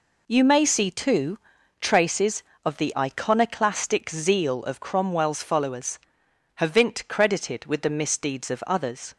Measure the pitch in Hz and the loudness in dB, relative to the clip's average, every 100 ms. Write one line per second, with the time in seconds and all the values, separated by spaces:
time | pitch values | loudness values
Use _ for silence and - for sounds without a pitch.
0 | _ _ _ 240 262 285 302 - 196 - | _ _ _ 4 6 6 4 2 -2 -2
1 | - 196 139 208 _ _ _ _ - 196 | 0 0 0 -8 _ _ _ _ 2 4
2 | 170 - 208 - _ _ 160 147 151 - | 4 0 -2 -2 _ _ -6 -2 -4 -2
3 | 135 - - 220 233 - 208 - - 208 | -4 -4 0 2 2 2 -2 0 -2 -2
4 | - 160 160 202 151 127 - 131 - 190 | -2 -4 0 2 0 -2 -6 -10 -4 -2
5 | 190 170 156 147 - 160 139 123 - - | 0 0 0 -2 -2 0 0 -6 -10 -12
6 | _ _ _ _ _ - 165 185 240 - | _ _ _ _ _ -4 0 2 2 -2
7 | - - 208 190 - 120 - 147 151 151 | -8 0 2 2 -4 -10 -4 -2 -2 -2
8 | 147 - 147 135 - 123 - 185 135 120 | -2 -2 -4 -6 -6 -6 -2 -2 -4 -8
9 | - | -14